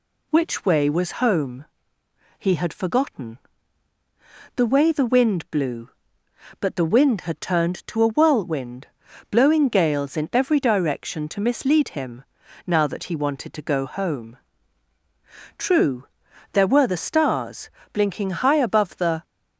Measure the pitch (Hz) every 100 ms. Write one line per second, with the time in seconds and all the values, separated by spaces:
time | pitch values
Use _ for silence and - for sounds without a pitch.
0 | _ _ _ 320 - - 196 156 147 156
1 | 180 - 247 175 135 123 - _ _ _
2 | _ _ _ _ 190 151 170 - 180 247
3 | 277 - 117 113 _ _ _ _ _ _
4 | _ _ _ - - - 233 269 320 302
5 | 240 247 233 185 - 151 135 117 117 _
6 | _ _ _ _ - - 196 - 165 220
7 | 294 208 - 160 - 175 170 175 - 226
8 | 226 226 320 254 165 151 123 123 - _
9 | _ - - 214 277 320 277 196 160 147
10 | 143 160 156 240 262 302 247 208 170 -
11 | - 160 151 - 220 233 269 311 277 -
12 | 131 120 - _ _ - - 170 147 -
13 | - 160 143 139 147 - - 139 135 -
14 | 190 139 113 117 _ _ _ _ _ _
15 | _ _ _ - - - - 349 160 123
16 | - _ _ - _ 196 190 277 190 180
17 | - 311 277 147 113 110 - _ - 208
18 | 208 - 196 170 262 302 233 214 202 -
19 | 170 160 _ _ _